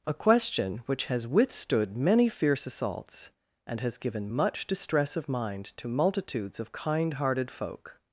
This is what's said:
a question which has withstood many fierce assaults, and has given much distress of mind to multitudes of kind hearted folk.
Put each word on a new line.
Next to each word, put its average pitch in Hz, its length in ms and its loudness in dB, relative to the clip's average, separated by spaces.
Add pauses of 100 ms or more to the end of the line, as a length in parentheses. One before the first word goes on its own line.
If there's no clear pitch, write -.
a 123 60 -2
question 123 720 2
which 135 180 -2
has 120 220 -2
withstood 120 680 2
many 202 320 4
fierce 147 380 0
assaults, - 640 -6 (380)
and 117 140 -4
has 123 180 -4
given 107 340 -4
much - 360 -2
distress 151 500 0
of 156 100 -4
mind 110 380 -2 (120)
to 131 120 -8
multitudes 131 680 0
of 113 120 -6
kind 160 440 0
hearted 131 360 0
folk. - 480 -8 (140)